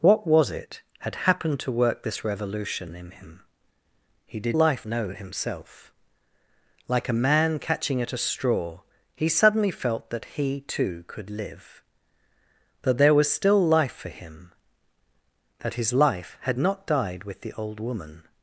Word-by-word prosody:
What 200 +5 +6
was 160 -1 +5
it 460 -2 -10 0.2
had - - -2
happened 160 -6 +2
to 130 - -4
work 120 0 +1
this 110 0 -5
revolution 105 -4 -4
in 90 0 -13
him? - - -19 0.8
He 110 - -9
did 120 +7 -1
life 160 -5 +3
know 110 -3 -3
himself; 95 -1 -8 1.0
like 125 +1 0
a 120 -1 0
man 155 +2 +3
catching 145 -5 -1
at 120 - -4
a - - -3
straw, 90 -9 -1 0.3
he 160 - 0
suddenly 210 +4 +5
felt 115 -7 -4
that 115 -1 -5
he, 140 -1 -4
too, 85 -10 -3
'could 105 -1 -11
live, 105 0 -10 1.0
that 130 -2 +2
there 145 +2 +7
was 150 0 +5
still 200 -2 +4
life 160 -4 +3
for 90 - -10
him, 85 +1 -16 1.1
that - - -4
his 120 0 0
life 130 -10 +2
had 130 -1 -2
not 195 +7 -1
died 100 - -1
with 100 -2 -11
the - - -8
old 105 -1 -7
woman. 85 -9 -7
125 Hz, 155 wpm, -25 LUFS, 105-155 Hz, 1.1 s, there